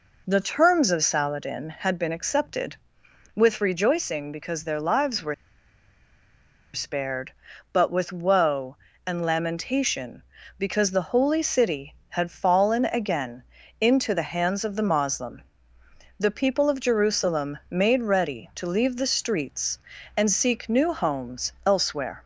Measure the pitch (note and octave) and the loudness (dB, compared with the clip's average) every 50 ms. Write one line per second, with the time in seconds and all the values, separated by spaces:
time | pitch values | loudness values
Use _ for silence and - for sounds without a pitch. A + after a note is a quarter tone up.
0 | _ _ _ _ _ F#3 F#3+ G3 G3 - - - D#4 F4+ F4+ E4+ C#4 F#3+ F3+ D#3+ | _ _ _ _ _ 0 0 0 0 -2 2 6 6 6 6 6 4 4 2 2
1 | D3+ - - D3+ C#3+ C#3+ D3 C#3+ - C#3 B2 - - D#3+ D#3 - - F#3+ F#3+ E3+ | 2 2 2 0 0 0 -4 -4 -6 -6 -8 -6 -8 -10 -12 -2 -2 -2 0 0
2 | F3 D#3+ E3 E3 - - - C#4 D4 - - - D#3+ - - _ _ _ _ _ | -2 -4 -2 -4 -6 0 0 0 -2 0 -4 -6 -6 -6 -8 _ _ _ _ _
3 | _ _ _ _ _ - _ G#3 A3+ A3+ G#3+ - G#3 F#3+ F3+ D#3+ G3 A#3 D#4 E4+ | _ _ _ _ _ -12 _ 4 4 4 4 2 -2 -2 0 2 2 2 2 0
4 | - - E3 D3 C#3+ D3 D3 D3+ - - E3+ D#3+ D#3+ D#3+ D3+ D3+ D3+ E3 G3+ C4 | -2 -6 -6 -6 -6 -8 -10 -10 -8 -8 -8 -6 -4 -4 -4 -2 0 0 0 0
5 | D4 C#4 A#3 - E3+ D3+ - _ _ _ _ _ _ _ _ _ _ _ _ _ | 0 -2 -4 -6 -6 -6 -8 _ _ _ _ _ _ _ _ _ _ _ _ _
6 | _ _ _ _ _ _ _ _ _ _ _ _ _ _ - - - - D3+ C#3+ | _ _ _ _ _ _ _ _ _ _ _ _ _ _ -10 -10 -8 -6 -6 -4
7 | C3+ C3+ C3+ C3 C3 - _ _ _ - - - _ _ _ F#3 E3+ - E3+ F3+ | -4 -4 -4 -6 -8 -10 _ _ _ -20 -20 -20 _ _ _ 2 2 4 2 -2
8 | F3 - F#3 F3 E3+ F#3 G3 F#3+ E3+ D3+ C#3+ C#3 C3 B2+ C3+ _ _ _ _ _ | -2 -2 -8 -4 2 4 4 6 6 4 2 0 -4 -8 -14 _ _ _ _ _
9 | _ F#3 F3 F3 E3+ E3 D#3+ E3 E3+ E3 E3+ E3 - - B3 C#4 C4 - - - | _ -6 -4 -2 0 0 0 0 0 -2 -4 -6 -6 -4 -2 -2 -2 -2 -4 -4
10 | B2+ A#2+ A#2 - - _ _ - - - - - F#3+ F#3+ - G#3+ G#3 F#3 F#3 F#3+ | -8 -10 -12 -18 -20 _ _ -20 -20 -20 -8 -6 -6 -2 0 0 0 2 0 -2
11 | E3+ - - A#3+ C4 C#4+ D#4 D#4+ D4+ - - C4 A#3 F#3+ D#3 C#3 C#3 - - - | -2 2 2 2 4 4 2 0 -2 0 2 2 2 2 0 -6 -8 -16 -20 -20
12 | _ _ - F3 F3 F3 - - - F#3 F3 F#3+ G3+ G#3+ A3+ A#3+ B3+ - - A#3+ | _ _ -2 -2 -2 -2 -4 0 2 4 6 6 4 4 2 0 0 0 0 -2
13 | G#3 G3+ F3 D3 C3 A#2+ A#2+ C#3+ - _ - - - - _ _ G#3+ A#3 C4 C4+ | 0 0 0 0 -2 -4 -8 -14 -18 _ -20 -20 -20 -20 _ _ 4 4 4 4
14 | - - G3 E3 D3+ - - F3 F3 F3+ G3 G3 - G#3+ G3 G#3 A3 G3+ E3 D3 | 2 0 -2 -2 -2 -2 -2 0 0 0 0 -2 -4 -4 -2 -2 0 2 2 2
15 | C#3+ C#3 - - B2+ A#2+ A2+ A2+ - _ _ _ _ _ _ - - - - - | 2 0 -4 -6 -8 -10 -12 -16 -20 _ _ _ _ _ _ -20 -20 -20 -20 -20
16 | - - - - F#3+ G#3 G#3 - C4 C4 B3+ - C#4+ D4 C#4+ C4 - B3 A#3 G#3+ | -20 -20 -6 -2 -2 -2 0 0 -2 0 2 2 2 2 2 0 0 0 2 2
17 | G#3 G#3+ G#3 - - F3+ E3 D3+ C#3+ C#3+ C#3+ - - - F3 F3+ G3 A3 B3 C4 | 2 2 0 0 -2 0 0 0 -2 -4 -8 -10 -12 -6 -2 0 2 4 2 2
18 | A#3 G#3 G3 F#3+ F3 D3+ C3 A2+ - - - - F#3 F3 F3 G#3 A#3+ C4+ B3 A#3+ | 2 2 2 2 2 0 -4 -10 -12 -16 -12 -8 -6 -2 0 0 0 0 0 -2
19 | C4 B3+ - - - - A3 E3 C#3 B2 _ - - - - - _ - - - | -2 -2 -2 -4 -2 -2 -2 -2 -2 -6 _ -8 -6 -6 -8 -8 _ -20 -20 -20
20 | - - - - G#3+ G#3+ G3 - - B3+ A#3+ A#3+ - - A3 B3 D4+ F4 D#4+ - | -20 -6 -2 0 0 0 0 2 2 0 0 0 -2 0 2 2 2 2 0 -2
21 | F#3 D#3+ C#3+ C3+ B2+ A#2+ B2+ B2+ - - - - - G3 G3+ F3+ - - - D3 | -2 -2 -2 -2 -6 -10 -10 -8 -10 -10 -10 -2 2 2 2 2 0 -4 -4 -4
22 | C3+ A2 F2 - - | -6 -6 -6 -10 -16